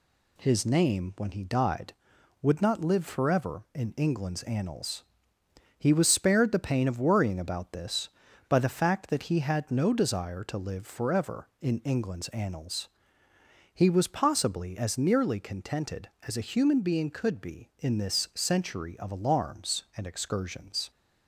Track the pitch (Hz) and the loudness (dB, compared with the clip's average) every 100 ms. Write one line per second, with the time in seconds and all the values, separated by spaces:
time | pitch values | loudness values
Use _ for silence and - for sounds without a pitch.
0 | _ _ _ _ 135 117 113 143 170 98 | _ _ _ _ 2 2 2 2 2 2
1 | 90 - 104 104 92 123 123 80 - _ | -2 -6 -6 -6 -2 0 2 0 -8 _
2 | _ _ _ _ 135 151 208 202 160 196 | _ _ _ _ 0 4 2 2 0 0
3 | 160 - 135 175 92 80 - - 113 117 | 0 -2 2 2 0 -8 -10 -6 -4 0
4 | 151 113 95 90 - 110 92 71 - - | 0 0 -4 -6 -4 -4 -4 -6 -10 -10
5 | _ _ _ _ _ - _ _ 147 151 | _ _ _ _ _ -20 _ _ 4 4
6 | 165 - 190 202 233 196 - 135 131 120 | 4 4 4 4 4 0 0 2 2 2
7 | 139 202 127 92 90 87 90 87 87 - | 4 4 4 0 -4 -6 -6 -10 -6 -6
8 | - _ _ - _ 135 127 - 170 190 | -8 _ _ -20 _ 2 2 0 0 0
9 | - 139 - 170 139 151 147 127 175 240 | -2 -6 0 0 2 -2 0 0 2 2
10 | 156 95 87 87 104 104 95 95 - - | 0 0 -4 -8 -6 -6 -4 -6 -8 -4
11 | 120 190 - 110 - _ 135 113 139 127 | 0 0 -2 -10 -14 _ -2 -2 0 -2
12 | 98 87 - 113 101 82 82 - - _ | -2 -8 -8 -6 -6 -6 -8 -10 -10 _
13 | _ _ _ _ _ _ _ - 180 175 | _ _ _ _ _ _ _ 4 6 6
14 | 175 - - - 120 87 90 92 117 - | 2 2 2 2 -2 -2 -8 -4 -2 0
15 | 147 247 226 104 - 98 - 147 151 - | 2 4 2 -2 -4 -10 -4 -4 -4 -8
16 | - _ - 117 - 233 285 277 180 165 | -10 _ -8 -6 -2 2 4 4 2 0
17 | 156 - 226 127 87 82 - _ 139 110 | -2 -2 -2 -2 -8 -12 -18 _ 0 2
18 | 98 - - - - 180 180 92 82 78 | 2 -2 -4 -4 0 0 0 -6 -8 -8
19 | 101 95 113 151 78 69 - - - - | -8 -4 2 2 0 -8 -6 -6 -6 -10
20 | 92 - - 101 92 - - - - _ | -8 -8 -4 -4 -4 -8 -8 -8 -8 _
21 | _ _ | _ _